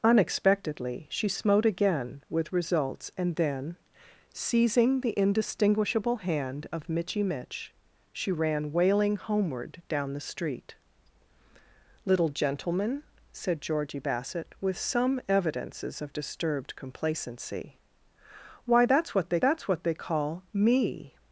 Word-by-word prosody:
Unexpectedly, 195 - +3
she 210 - -1
smote 205 +2 +3
again 175 - +1
with 165 +2 -2
results 165 -6 -1
and 175 -3 -1
then, 150 0 -1 0.6
seizing 235 +2 +3
the 235 -6 -1
indistinguishable 210 +3 +2
hand 150 -6 -3
of 165 +1 -7
Mitchy 170 +5 -1
Mitch, 180 -11 -4 0.4
she 190 - -2
ran 155 -3 0
wailing 200 +4 +4
homeward 180 - -2
down 140 -3 -2
the 145 - -5
street. 150 -3 -6 1.3
"'Little 180 -4 +4
gentleman'?" 175 - -1 0.3
said 175 -6 -3
Georgie 150 -2 -2
Bassett, 135 +7 -4
with 190 -2 -1
some 255 +1 +1
evidences 195 -6 -1
of 145 -1 -7
disturbed 150 -1 -3
complacency. 130 -2 -5 0.9
"Why, 240 0 +7
that's 280 +6 +3
what 185 -3 +1
they 170 -1 +2
that's 280 - +2
what 185 -5 0
they 165 -1 +1
call 160 +2 -3
ME!" 230 +6 +2
175 Hz, 120 wpm, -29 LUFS, 150-210 Hz, 1.3 s, Why